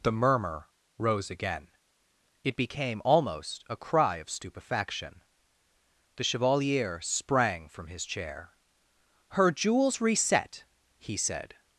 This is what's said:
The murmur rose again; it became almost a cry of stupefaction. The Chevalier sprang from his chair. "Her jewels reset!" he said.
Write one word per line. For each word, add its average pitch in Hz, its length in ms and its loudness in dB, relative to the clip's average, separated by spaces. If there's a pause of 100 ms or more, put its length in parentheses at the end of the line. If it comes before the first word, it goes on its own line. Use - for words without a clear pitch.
The 117 80 2
murmur 110 560 2 (300)
rose 107 320 0
again; 90 400 -6 (760)
it 139 120 -2
became 123 500 -4
almost 123 640 2
a 117 60 -4
cry 127 420 2
of 78 140 -12
stupefaction. - 920 -8 (920)
The 127 80 -4
Chevalier 127 800 0
sprang 104 680 0
from 82 200 -14
his 90 180 -10
chair. 82 500 -10 (760)
"Her 185 200 4
jewels 247 480 2
reset!" - 640 0 (340)
he 101 200 -8
said. - 380 -4 (240)